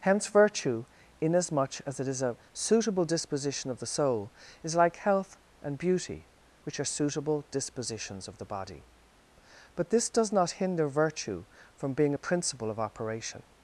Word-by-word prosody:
Hence 200 Hz, +1 st, +4 dB
virtue, 195 Hz, -, +5 dB, 0.3 s
inasmuch 160 Hz, -4 st, +2 dB
as 140 Hz, -1 st, -7 dB
it 135 Hz, -, -3 dB
is 135 Hz, 0 st, -2 dB
a 125 Hz, -3 st, -1 dB, 0.2 s
suitable 220 Hz, -4 st, +3 dB
disposition 145 Hz, -4 st, -2 dB
of 125 Hz, -, -6 dB
the -, -, -8 dB
soul, 120 Hz, -4 st, 0 dB, 0.3 s
is 165 Hz, 0 st, -3 dB
like 170 Hz, 0 st, +6 dB
health 195 Hz, -2 st, +1 dB, 0.2 s
and 145 Hz, -1 st, -6 dB
beauty, 175 Hz, -, -1 dB, 0.4 s
which 150 Hz, -1 st, -7 dB
are 145 Hz, -, -1 dB
suitable 150 Hz, +1 st, 0 dB
dispositions 115 Hz, -7 st, -5 dB
of -, -, -15 dB
the -, -, -11 dB
body. 100 Hz, -3 st, -9 dB, 0.9 s
But 175 Hz, -, -2 dB
this 230 Hz, +1 st, +4 dB
does 225 Hz, -3 st, +2 dB
not 185 Hz, -5 st, +4 dB
hinder 185 Hz, -6 st, 0 dB
virtue 155 Hz, +2 st, -1 dB, 0.3 s
from 140 Hz, -2 st, -4 dB
being 145 Hz, +2 st, +3 dB
a 140 Hz, -, -1 dB
principle 150 Hz, -12 st, -1 dB
of 110 Hz, -, -7 dB
operation. 110 Hz, 0 st, -5 dB
150 Hz, 160 wpm, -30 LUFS, 130-180 Hz, 0.9 s, like